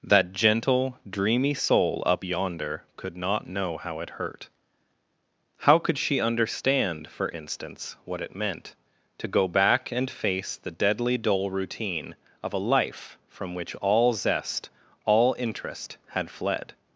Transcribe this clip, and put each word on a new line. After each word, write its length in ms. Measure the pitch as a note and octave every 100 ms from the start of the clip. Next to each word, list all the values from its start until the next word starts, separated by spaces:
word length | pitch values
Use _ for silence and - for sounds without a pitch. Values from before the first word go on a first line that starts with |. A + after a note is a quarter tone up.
That 300 | - G2+ F2+
gentle, 640 | F#2+ A2+ A2 B2 B2+ C3 B2 G#2
dreamy 460 | F#2+ G2+ A#2+ C#3
soul 480 | C#3+ - A#2 F2 - -
up 180 | F2+
yonder 600 | F2+ F2 F#2+ E2+ D2+ D2+ _
could 220 | - F#2+ F2
not 300 | F2+ G#2 -
know 300 | G2 F#2 D#2+
how 220 | F2 D#2+
it 120 | E2+
hurt. 360 | - F2+ - - _ _ _ _ _ _ _ _ _ _ _
How 140 | - E3
could 200 | E3 D3
she 240 | - C3+
understand, 880 | A2+ A#2 A2 - C3+ C#3 G2+ D#2 D2+
for 180 | - F#2+
instance, 680 | E2 D2+ - D#2 D#2 - -
what 160 | - F2
it 120 | F2
meant 420 | F#2+ G#2 E2 - _ _ _ _ -
to 100 | G2
go 220 | G2+ F#2+
back 420 | F#2+ G2 B2+ -
and 180 | A#2+ C3
face 460 | - G#2 F#2+ -
the 160 | - F#2
deadly 480 | E2+ G2+ G#2+ A#2+ B2
dull 320 | G#2+ G2 G2
routine 680 | F#2+ F#2+ - G#2+ E2 D2+ - _ _
of 100 | G2
a 60 | G2
life 580 | G#2 C3+ D2+ - - - _
from 280 | - F#2
which 200 | F2+ E2+ -
all 360 | G2 G#2+ A#2+
zest, 560 | A2 G#2+ E2 - - - _ _ _ -
all 280 | G#2+ B2 -
interest, 580 | A#2+ - D2 D#2+ - - _
had 200 | F#2+ E2
fled? 460 | - F#2+ F#2+ - - _